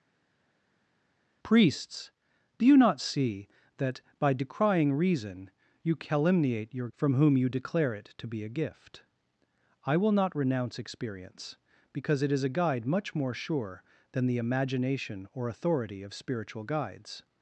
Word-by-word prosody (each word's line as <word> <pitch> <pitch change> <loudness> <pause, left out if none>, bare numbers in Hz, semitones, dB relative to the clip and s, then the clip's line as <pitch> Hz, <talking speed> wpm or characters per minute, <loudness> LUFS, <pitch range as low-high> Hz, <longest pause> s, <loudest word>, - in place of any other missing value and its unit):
Priests! 225 +1 +3 0.5
do 230 - +3
you 280 +1 +11
not 225 - +7
see, 110 -8 -2 0.3
that, 135 -2 -3 0.2
by 145 -2 +4
decrying 145 +3 +2
reason, 105 - -1 0.3
you 165 -1 0
calumniate 145 - +1
your 125 -2 -6
From 140 -4 +1
whom 145 0 +6
you 130 0 +3
declare 130 +2 -1
it 105 0 -14
to - - -10
be 110 -2 -7
a - - -9
gift. 150 +3 -8 0.8
I 140 +4 +2
will 215 +4 +3
not 190 -5 +2
renounce 130 -4 -1
experience; 100 -6 -11 0.3
because 145 0 -1
it 145 -1 +1
is 140 -1 +1
a 130 - -3
guide 150 -10 0
much 190 +9 -1
more 135 -6 -2
sure 115 - -5 0.3
than 130 - 0
the 125 -1 +1
imagination 130 -4 -2
or 120 -2 -5
authority 115 - -3
of 100 0 -13
spiritual 110 -3 -7
guides. 145 -7 -6
135 Hz, 145 wpm, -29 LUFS, 120-155 Hz, 0.8 s, you